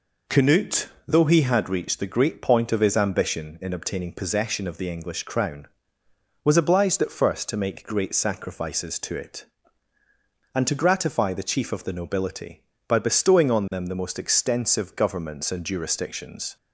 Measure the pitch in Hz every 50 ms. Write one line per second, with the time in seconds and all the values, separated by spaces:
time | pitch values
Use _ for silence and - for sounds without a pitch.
0 | _ _ _ _ _ _ - 147 135 135 151 180 - - - - - - - _
1 | _ - 135 165 165 143 170 165 139 127 127 110 87 - 95 90 87 - - -
2 | - 92 - 120 135 160 - - - - 123 117 113 - 117 104 107 101 98 110
3 | 104 98 90 98 92 - - 85 78 78 78 82 92 95 90 87 - - 101 92
4 | 90 85 - - 101 87 95 104 110 110 - - 98 90 82 - 95 90 85 85
5 | 82 87 80 - - - - 120 107 87 73 71 71 _ _ _ _ _ _ _
6 | _ _ _ _ _ _ _ _ _ 147 151 165 147 156 180 190 202 190 - -
7 | - - - - 135 104 85 - - - - 104 101 98 92 - - - 110 104
8 | 95 - - - - 107 92 - - 90 - - 85 80 76 - - 82 - -
9 | - - 85 73 73 - - - - _ _ _ _ _ _ _ _ _ _ _
10 | _ _ _ _ _ _ _ _ _ _ _ 131 131 - 143 135 151 175 190 185
11 | - 156 - - 107 95 92 95 92 - - 139 117 - - 95 - - 87 87
12 | 87 87 - 95 95 90 - - - - - _ _ _ _ _ _ _ 117 113
13 | - 117 - - - 190 185 180 156 131 117 107 98 98 95 92 90 90 92 92
14 | 92 90 - - 90 - - - - 131 120 123 117 - - 117 98 - _ -
15 | 110 101 - 90 82 78 76 71 - - 92 87 85 82 95 90 82 78 - -
16 | 90 - - - - 65 - - - - - _ _ _